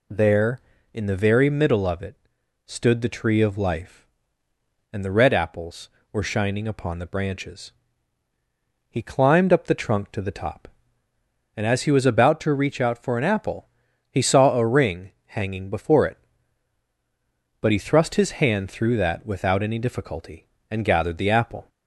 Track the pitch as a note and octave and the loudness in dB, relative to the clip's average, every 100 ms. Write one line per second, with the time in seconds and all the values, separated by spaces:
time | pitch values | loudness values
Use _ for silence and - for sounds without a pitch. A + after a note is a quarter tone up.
0 | _ G2+ G#2+ G#2 A2+ B2 _ _ _ - | _ 2 4 4 2 -4 _ _ _ -8
1 | G2+ F#2+ G#2+ A#2 C#3 D3 D3+ A2 F#2 E2+ | -4 0 2 4 2 2 2 2 0 -4
2 | F#2+ - _ _ _ _ _ - A#2+ A#2+ | -10 -16 _ _ _ _ _ -2 0 2
3 | A#2 - A#2 G#2+ G#2+ G2 F#2+ D#2+ - _ | -2 -2 0 2 2 0 -4 -4 -8 _
4 | _ _ _ _ _ _ _ _ _ G#2 | _ _ _ _ _ _ _ _ _ -8
5 | F#2+ G2+ C3 G#2 E2 - E2 - - _ | -2 4 4 4 -2 -6 -12 -14 -20 _
6 | _ A2 F#2+ A2+ G2+ G2+ A2 G#2 - E2+ | _ -6 -2 -2 -2 -2 -6 -6 -8 -8
7 | F2 G2 G2 F#2 - E2+ - _ _ _ | -6 -4 -4 -6 -12 -16 -20 _ _ _
8 | _ _ _ _ _ _ _ _ _ A#2+ | _ _ _ _ _ _ _ _ _ -10
9 | - - C3+ E3 F#3 E3+ - D#3 - G#2 | -6 0 4 4 4 2 2 -4 0 -2
10 | G2+ - G2 - D#2+ - - _ _ _ | -2 -8 -8 -8 -10 -10 -20 _ _ _
11 | _ _ _ _ _ - G#2+ B2+ - C#3 | _ _ _ _ _ -6 -2 -2 2 2
12 | B2+ A2+ B2+ D#3+ D#3+ C#3 C#3 - B2 A#2 | 4 4 4 4 -2 -2 -2 -2 -4 -4
13 | - A#2+ D#3 G#3+ - F2 _ _ _ _ | -6 -2 -2 -2 -4 -10 _ _ _ _
14 | _ C3+ - C#3 C3+ A#2+ A#2 C3+ A#2+ F2 | _ -2 4 6 6 4 2 2 2 -2
15 | G2 _ _ - G2 F#2+ F#2+ G#2 - D3+ | -14 _ _ -6 -6 -6 -8 -10 2 2
16 | E2+ - _ _ _ _ _ _ _ _ | 2 -4 _ _ _ _ _ _ _ _
17 | _ _ _ _ _ _ A#2 G#2 - D3+ | _ _ _ _ _ _ 0 0 2 2
18 | E3 - G3 - C3 G#2 F#2+ - A2+ A#2+ | 2 0 -2 0 0 0 -6 -4 -2 0
19 | F2 E2+ G#2+ F#2+ F#2+ G2 G#2+ A2+ A#2+ - | -2 -2 -8 -4 0 0 -2 -4 -6 -8
20 | - E2 - D#2+ _ _ _ A2 G#2 F2 | -10 -12 -12 -20 _ _ _ -4 0 2
21 | E2+ E2+ F#2+ A2+ A#2 - - _ | 0 -2 0 2 0 -10 -18 _